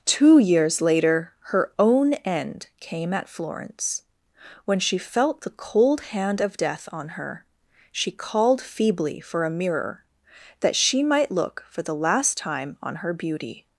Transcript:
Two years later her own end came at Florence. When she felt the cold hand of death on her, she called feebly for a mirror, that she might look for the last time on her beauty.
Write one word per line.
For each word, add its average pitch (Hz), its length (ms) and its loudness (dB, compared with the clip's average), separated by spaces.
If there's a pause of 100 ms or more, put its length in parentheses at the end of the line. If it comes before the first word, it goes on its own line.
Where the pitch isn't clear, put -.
Two 311 340 8
years 165 420 4
later 160 520 2 (140)
her - 320 0
own 262 340 4
end 165 540 -6 (120)
came 170 340 -6
at 190 160 -6
Florence. - 760 -8 (640)
When 196 140 2
she - 180 -2
felt 269 440 -2
the - 80 -10
cold 262 520 2
hand 196 400 -4
of 208 200 -4
death 151 340 -6
on 156 200 -12
her, - 340 -12 (480)
she - 180 -4
called 233 500 0
feebly 170 600 -2
for 165 240 -4
a 160 60 -2
mirror, 170 540 -4 (560)
that - 140 2
she - 280 0
might 294 280 0
look - 400 -4
for 165 120 -8
the 160 120 -6
last 170 420 0
time 139 460 -8
on - 140 -8
her 170 160 -6
beauty. 156 540 -8 (120)